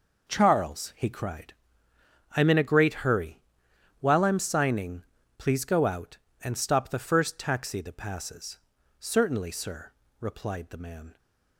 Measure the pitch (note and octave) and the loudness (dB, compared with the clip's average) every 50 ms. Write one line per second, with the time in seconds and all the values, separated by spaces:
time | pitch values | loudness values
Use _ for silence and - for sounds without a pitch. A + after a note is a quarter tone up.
0 | _ _ _ _ _ _ - - G#3 G3 D#3 A2 F2 D2+ D2+ - - - - - | _ _ _ _ _ _ 2 4 6 6 6 4 2 -4 -8 -10 -12 -12 -6 -6
1 | - G#2+ - - - G2 D#2+ D#2 - - - _ _ _ _ _ _ _ _ _ | -6 -4 -4 -4 -6 -6 -6 -10 -14 -20 -20 _ _ _ _ _ _ _ _ _
2 | _ _ _ _ _ _ - D3 D3 D#3+ D#3+ D#3+ D3 - D3+ D#3 D#3 D#3 - - | _ _ _ _ _ _ 0 2 4 6 6 4 4 6 6 6 6 6 2 0
3 | - C3 A#2 G2 E2 D#2 - _ _ _ _ _ _ _ _ _ _ _ _ _ | 0 2 2 2 0 -6 -12 _ _ _ _ _ _ _ _ _ _ _ _ _
4 | - C#3 C#3+ E3 F#3+ G3 G3 F#3 - - - D#3 C#3+ C3+ B2 G#2 F#2 F2 F2 F2 | 2 2 4 4 4 2 0 0 -2 0 0 2 2 2 0 -2 -4 -6 -10 -12
5 | _ _ _ _ _ _ _ - - C#3 C3 C3+ C3+ - F#3+ E3+ C#3+ G#2+ F2+ F2 | _ _ _ _ _ _ _ -4 0 0 0 0 0 0 2 2 2 2 0 -4
6 | F2 _ - _ _ _ _ _ - C3 A#2 - - - D3 C3+ C3 - - B2 | -10 _ -20 _ _ _ _ _ -8 -6 -4 -4 0 2 2 0 2 0 -8 -8
7 | - - E3 E3 D#3 - - - - - C3+ B2+ - - - G2 E2 F2 - - | -2 2 2 2 2 0 -6 -6 -4 -2 -2 -2 -4 -6 -8 -8 -8 -8 -12 -10
8 | G#2 G#2 F#2+ F2 - - - - - - - _ _ _ _ _ _ _ _ _ | -8 -8 -8 -6 -8 -12 -14 -14 -16 -16 -16 _ _ _ _ _ _ _ _ _
9 | - - - A3+ A#3 F#3 C3+ G#2 F2+ E2+ - - - G#2 E2 D#2 D#2+ - _ _ | -10 0 2 2 2 2 0 -4 -4 -6 -8 -8 -10 -10 -10 -12 -16 -20 _ _
10 | _ _ _ _ A#2+ G#2 - - - A2 F#2+ F2+ E2 _ - E2 F2 E2+ E2 D#2+ | _ _ _ _ -10 -10 -10 -8 -8 -8 -8 -8 -10 _ -14 -14 -12 -12 -12 -14
11 | D#2 D#2+ - _ _ _ _ _ _ _ _ | -16 -18 -20 _ _ _ _ _ _ _ _